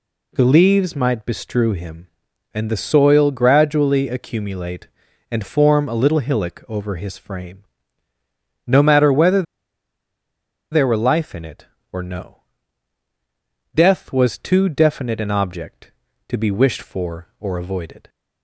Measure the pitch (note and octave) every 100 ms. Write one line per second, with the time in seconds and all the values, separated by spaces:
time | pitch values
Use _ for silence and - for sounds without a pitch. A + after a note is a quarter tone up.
0 | _ _ _ - B2+ D3 F#3+ G3 F#3 D3
1 | B2+ A#2+ - A2 - B2 A2+ F#2+ E2+ E2
2 | F2 _ _ _ _ G#2+ A2 A2 - D3+
3 | C#3+ D3 D3 C3 B2 C#3+ D3 D3+ C#3+ C#3
4 | C3+ B2 - A2+ G2+ F#2+ F2 F2+ - _
5 | _ _ _ A#2 G#2 - D3 D3 C#3+ A2+
6 | C#3 D#3 A#2 B2 F2 - - A2 G2+ F2
7 | G2 - - F#2 F2+ F#2+ _ _ _ _
8 | _ _ _ _ _ _ - C3+ D3 D3
9 | D3 C3+ F3 G3 E3+ _ _ _ _ _
10 | _ _ _ _ _ _ _ D3+ C3+ A2
11 | A#2+ D#3+ - F2+ E2 - _ _ _ F#2
12 | F2+ F2+ - _ _ _ _ _ _ _
13 | _ _ _ _ _ _ _ - F3 F#3
14 | - C3 B2 - - F#3 F#3+ D3 D#3 -
15 | A#2+ A2 G#2 G#2 F#2+ F2 D#2+ _ - _
16 | _ _ _ A2 G#2+ G2 C3 - - F#2+
17 | F2 E2+ - _ G2+ F2+ F2+ F#2+ E2+ -
18 | _ _ _ _